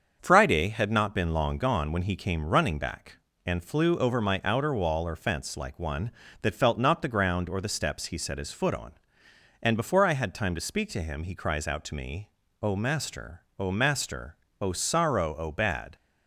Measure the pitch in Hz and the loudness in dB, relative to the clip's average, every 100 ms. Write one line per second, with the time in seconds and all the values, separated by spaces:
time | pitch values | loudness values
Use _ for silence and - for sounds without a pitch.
0 | _ _ - 185 196 82 90 107 104 110 | _ _ 6 8 8 4 2 0 2 4
1 | 104 101 85 80 73 71 131 104 76 85 | 2 0 0 2 0 0 0 0 0 0
2 | 92 92 - 82 76 135 143 73 67 - | -2 -2 -2 -2 2 2 2 -2 -4 -8
3 | - - _ _ - 87 - 147 170 175 | -18 -20 _ _ -4 -4 -2 2 2 2
4 | 123 123 101 95 - 123 151 123 85 80 | 2 2 0 0 0 0 0 0 0 0
5 | 85 80 123 76 - - 65 - 82 73 | -2 -4 -2 -4 -6 -8 -10 -6 -4 -4
6 | 117 - - - 110 - 123 113 131 165 | -6 -8 -20 -4 -4 2 2 4 2 2
7 | 147 107 95 90 90 95 101 - 85 - | 0 2 2 2 -2 -4 -4 -4 -4 -4
8 | - 85 - 69 71 - 185 - 57 - | -8 -8 -6 -6 -8 -2 -2 -2 -8 -20
9 | _ _ - - _ _ 113 110 - 185 | _ _ -20 -20 _ _ 0 0 2 4
10 | 196 139 98 - 95 82 - 208 214 - | 4 2 -2 -2 -2 -2 -4 -4 -4 -6
11 | 80 71 90 85 95 76 73 73 - 76 | -6 -6 -6 -4 -2 -2 -2 -4 -6 -8
12 | 65 82 104 _ _ _ 107 98 117 151 | -6 -8 -10 _ _ _ -2 0 -2 -2
13 | - - 55 85 _ - 95 98 139 139 | -6 -10 -14 -16 _ -6 -2 2 2 2
14 | - 64 62 - _ _ 98 90 - 165 | -4 -8 -10 -18 _ _ -4 -2 0 2
15 | 165 113 80 71 80 73 107 67 - - | 2 2 0 -2 -6 -2 -2 -2 -8 -20
16 | _ _ | _ _